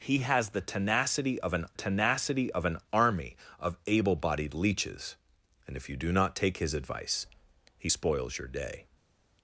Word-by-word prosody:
He 140 +1 +2
has 125 -4 +2
the 100 0 -3
tenacity 125 +7 +1
of 90 - -3
an 85 -2 -1
tenacity 125 +6 +1
of 90 - -2
an 80 -2 0
army 110 -5 +3 0.2
of 90 0 -3
able 105 -4 +4
bodied 75 -2 -2
leeches, 100 +4 -1 0.5
and - - -10
if - - -10
you 70 - -8
do 80 +6 -2
not 95 +1 +3
take 95 -2 +1
his 80 -4 -1
advice 70 -4 -3 0.5
he - - -3
spoils 60 - +1
your - - -9
day. - - -8
95 Hz, 165 wpm, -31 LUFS, 85-120 Hz, 0.5 s, able